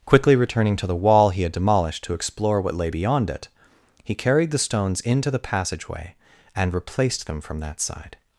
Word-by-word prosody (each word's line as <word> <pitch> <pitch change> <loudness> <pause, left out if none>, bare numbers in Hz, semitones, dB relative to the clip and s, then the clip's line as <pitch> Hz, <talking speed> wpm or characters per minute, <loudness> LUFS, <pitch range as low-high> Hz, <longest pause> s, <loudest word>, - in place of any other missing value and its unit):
Quickly 140 0 +7
returning 115 -4 +1
to 100 - -4
the 90 - -2
wall 105 +3 +6
he 95 0 -3
had 85 - -2
demolished 90 -2 0
to - - -5
explore 105 +4 -1
what 95 - -3
lay 85 -1 -3
beyond 80 0 -1
it, - - -9 0.6
he - - -5
carried 155 +5 +2
the 145 - 0
stones 100 -8 0
into 135 +5 0
the 130 -3 -2
passageway 95 -6 -6 0.4
and 95 -1 -1
replaced 130 +8 -2
them 75 0 -7
from 75 0 -10
that 75 -1 -10
side. - - -5
100 Hz, 195 wpm, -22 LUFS, 90-125 Hz, 0.6 s, Quickly